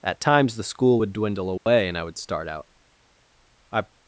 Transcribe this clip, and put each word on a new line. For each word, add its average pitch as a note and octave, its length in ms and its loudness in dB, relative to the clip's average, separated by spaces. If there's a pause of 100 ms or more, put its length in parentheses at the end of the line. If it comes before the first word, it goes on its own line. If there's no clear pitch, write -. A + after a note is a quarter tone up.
At - 180 -4
times C#3 340 4
the A2 80 -8
school B2 360 2
would G#2 160 0
dwindle G2+ 360 -2
away, G#2 380 2
and F2 100 -4
I E2 60 -4
would E2 140 -10
start D#2+ 300 -6
out. D#2 200 -10 (1040)
I A2 180 -4 (180)